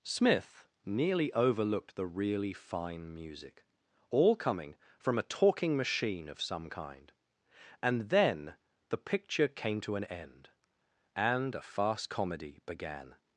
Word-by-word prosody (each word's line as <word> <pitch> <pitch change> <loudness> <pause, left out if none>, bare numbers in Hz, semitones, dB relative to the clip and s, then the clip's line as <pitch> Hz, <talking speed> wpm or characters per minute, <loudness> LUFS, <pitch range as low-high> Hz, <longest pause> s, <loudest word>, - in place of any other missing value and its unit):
Smith - - +2 0.2
nearly 150 - +1
overlooked 110 -4 +2
the 95 - -3
really 100 +2 -2
fine 85 -2 -8
music, 80 -2 -14 0.5
all - - +7
coming 75 -5 -3 0.2
from - - 0
a - - 0
talking 175 -6 +3
machine 105 - -1
of 75 - -13
some 80 -1 -4
kind. 70 -2 -11 0.7
And 120 -4 +1
then 140 - +4 0.4
the - - -1
picture 200 -7 +1
came 110 -6 -3
to 105 0 -4
an 100 - -3
end, 75 -8 -13 0.7
and 125 +2 +2
a - - -6
fast 105 +2 -1
comedy 85 -8 -5
began. 70 -3 -9
100 Hz, 130 wpm, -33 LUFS, 80-125 Hz, 0.7 s, all